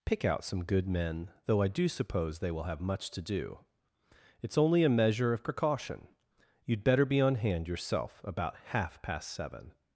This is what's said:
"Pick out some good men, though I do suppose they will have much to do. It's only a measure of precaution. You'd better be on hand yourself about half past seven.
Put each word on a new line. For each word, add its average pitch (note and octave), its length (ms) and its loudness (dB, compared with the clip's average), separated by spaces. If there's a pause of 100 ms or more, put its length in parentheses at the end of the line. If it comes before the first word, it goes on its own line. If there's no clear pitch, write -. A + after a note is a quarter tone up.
"Pick - 200 0
out E2 180 0
some F2+ 200 -4
good F#2 240 2
men, E2+ 440 -2 (140)
though G#2 160 4
I G2+ 60 4
do F3 200 0
suppose D#2+ 520 -2
they F2+ 120 -2
will D#2 120 -4
have E2 180 -4
much F#2+ 300 -4
to F#2+ 100 -8
do. D#2+ 440 -6 (760)
It's - 160 -4
only E3 260 6
a D#3 60 6
measure A#2 440 4
of A2+ 100 -4
precaution. - 680 -4 (560)
You'd G#2+ 180 -2
better C3 220 6
be C3+ 160 4
on C3+ 140 4
hand F#2 320 0
yourself - 560 -4
about F2+ 320 -4 (120)
half G2 340 -4
past - 280 -8
seven. B1 440 -10 (220)